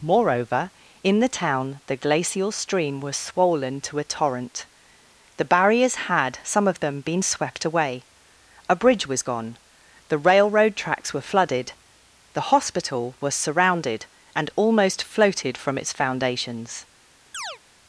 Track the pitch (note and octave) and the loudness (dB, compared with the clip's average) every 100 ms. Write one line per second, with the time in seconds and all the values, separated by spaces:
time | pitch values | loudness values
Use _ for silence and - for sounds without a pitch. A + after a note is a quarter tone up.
0 | D3+ G#3+ G#3 B2 A#2+ B2 F3+ _ - _ | 4 4 4 0 0 -2 -2 _ -20 _
1 | F#3+ G#3 B3 - E3+ C3 C3+ C#3+ - C3 | 0 2 2 0 -2 0 -4 -8 -8 -4
2 | C#3+ D#3 F3 F#3+ F#3+ - - F#3+ D3 C#3 | 2 0 0 -4 -4 -6 -2 -2 -2 -4
3 | C#3+ C3+ - - F3+ D#3+ C3 C#3 - D3 | -6 -8 -6 2 2 2 -2 -6 -6 -6
4 | D3 - D3+ B2 B2 - - _ _ _ | -6 -2 0 0 -6 -12 -16 _ _ _
5 | _ _ _ - - F3+ G3 A#3 B3+ - | _ _ _ -6 2 4 6 4 2 0
6 | - E3+ C3 - - G#3 G3+ E3+ D3+ C#3+ | 0 0 0 -4 -2 0 2 0 -4 -4
7 | D3 E3+ F#3 - C3+ - E3 E3 D3 B2+ | -4 -2 -2 -2 -6 -4 -2 -2 -2 -4
8 | - _ _ _ _ - - F3+ B3 A3 | -14 _ _ _ _ -18 -2 4 4 4
9 | C3+ C3 - A#2 A2+ A#2 _ _ _ - | -2 -4 -4 -6 -8 -14 _ _ _ -20
10 | _ D#3 D#3+ F#3+ G#3 G#3+ A3 G3+ - - | _ 0 4 6 6 4 4 0 -4 -4
11 | - C#3+ - G3 F3 B2+ B2 - _ _ | -4 -8 0 0 2 -2 -6 -16 _ _
12 | _ _ _ - C#3+ C#4 - - - B2+ | _ _ _ -8 2 2 2 -6 -4 -6
13 | A#2+ - C#3 - - D3+ F#3 F3 C#3 A2 | -6 -4 -4 -2 -2 2 2 2 -2 -6
14 | - _ - - D3+ - A3 A3 F#3+ - | -10 _ -6 -4 -2 2 4 4 2 0
15 | - - G3+ - C3+ - - C3+ - - | -6 2 2 2 -6 -4 -4 -4 -6 -2
16 | C3+ B2+ B2+ B2 - A#2 A#2 - - _ | -2 0 -2 -2 -8 -10 -10 -14 -16 _
17 | _ _ _ C6+ A5 B4+ _ _ | _ _ _ -14 -14 -14 _ _